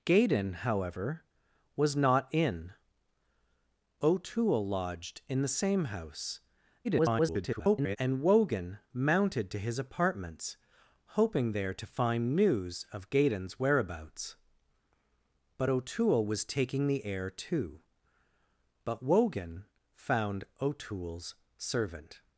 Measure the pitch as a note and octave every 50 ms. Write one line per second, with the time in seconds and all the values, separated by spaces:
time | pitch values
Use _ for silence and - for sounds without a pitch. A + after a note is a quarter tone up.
0 | _ - E3+ G3+ B3 A3 D3+ G#2 G2 G2 F2+ E2+ - B2+ A2 G2+ F#2 F2+ - F#2
1 | F#2+ B2+ D#3+ D#3+ _ _ _ _ _ _ _ _ _ _ _ - D3 D3 C#3 C#3+
2 | C#3+ C3 B2+ C3+ C3 - - D#3+ E3 C3 F2+ E2 D#2+ F2+ - _ _ _ _ _
3 | _ _ _ _ _ _ _ _ _ _ _ _ _ _ _ _ _ _ _ _
4 | C#3+ D3+ F3+ F#3 - - - A3+ A#3 G#3+ D3 A2 G2+ G2 G2+ F#2+ F#2 F2+ F2 E2+
5 | F2 - - - _ - C3+ C3 C#3 C3+ - - G3+ F#3+ G3 G3 E3 A#2 G2+ F2+
6 | E2 D#2 - - - - - - _ _ _ _ _ _ _ _ _ A#3 F3+ C#3
7 | D#3+ C#3+ A2+ C3 E3 D#3+ - G2 F2+ - A#2+ - - G3+ G#3+ - C#3 G3 G2+ -
8 | C3 B2+ C3 C3 C#3 F3+ G3+ A3+ A3 D3+ A#2 F#2+ F2 F2 F#2+ - _ _ - B2
9 | C3 D3 D#3+ F#3+ G3+ F#3+ - C3 G2+ F#2 - G#2 G2 A#2 A#2 B2 C3 C3 - -
10 | F3 F#3 - G2 F2+ E2+ D#2+ - - - - _ _ _ _ _ _ _ _ _
11 | _ _ - G#3 A3 A3 - C#3+ B2 A2+ G#2 G#2 G2 F#2+ F#2+ - - - - -
12 | B2 A#2 A#2 A#2 A#2 B2 C#3 F3+ G#3+ G3 C#3 G2+ F2+ F2+ F2+ - - _ - G#2
13 | F#2 _ - C#3 D3 C#3 G#2+ F#2+ F#2 F2+ - - C3 C3+ D3 C3+ A2 E2+ F2 D#2+
14 | D#2+ D#2+ _ - - - - _ _ _ _ _ _ _ _ _ _ _ _ _
15 | _ _ _ _ _ _ _ _ _ _ _ - C3 C3+ C3 C3 C3 - - -
16 | A#3 A3 D#3 A#2 G#2+ G#2 G#2+ G2+ - - - C#3 C3 B2+ - C3+ C#3+ C#3+ C#3 C3+
17 | - G#2 G2 F#2+ F#2 F#2+ - - - - F#3 D#3 G#2 D#2 D2 D#2 _ _ _ _
18 | _ _ _ _ _ _ _ _ _ _ _ _ _ _ _ _ _ A#2 A#2 -
19 | B2+ C3 E3 G#3+ B3 G#3+ C#3 G2+ F2+ E2 E2 F2 G2 _ _ _ _ _ _ _
20 | - - C3+ A2+ G#2+ G#2 G2 G2 - _ _ - C#3 C#3 D3+ - - - G#2+ F#2
21 | F2 E2+ E2 E2+ E2+ - - _ _ _ _ _ - - - A#2+ A2 F2+ E2 D#2
22 | D2+ - - - _ _ _